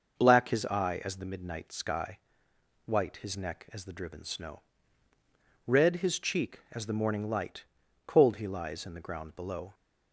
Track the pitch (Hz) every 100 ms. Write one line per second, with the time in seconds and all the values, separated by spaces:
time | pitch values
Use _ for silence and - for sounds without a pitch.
0 | _ _ 123 123 - 113 - 101 92 87
1 | 95 92 92 92 90 82 - - - 82
2 | 80 104 _ _ _ _ _ _ - 107
3 | 90 - 104 98 90 80 - 107 92 87
4 | 85 80 82 - 80 73 _ _ _ _
5 | _ _ _ _ _ _ - 131 165 175
6 | 185 - - 180 127 - _ 117 107 107
7 | 110 104 107 107 92 - - _ _ _
8 | - 160 131 101 104 95 80 85 92 85
9 | - 80 80 - 90 87 90 _ _ _
10 | _